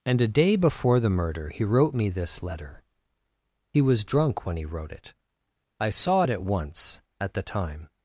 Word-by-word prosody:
And 125 -1 +1
a 120 - +3
day 155 - +4
before 135 -9 +3
the 115 -4 +1
murder 85 -4 -3
he 110 - -5
wrote 130 +8 +3
me 110 -5 -1
this 90 -2 -3
letter. 80 -4 -11 0.9
He 145 - +3
was 130 -5 +3
drunk 140 +4 0
when 85 -2 -4
he 80 - -7
wrote 80 -1 -10
it. - - -17 0.7
I 110 0 -1
saw 185 - +5
it 180 - +2
at 110 -7 -3
once, 90 -5 -2 0.2
at - - -5
the - - -4
time. 80 -5 -7
105 Hz, 195 wpm, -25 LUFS, 85-125 Hz, 0.9 s, saw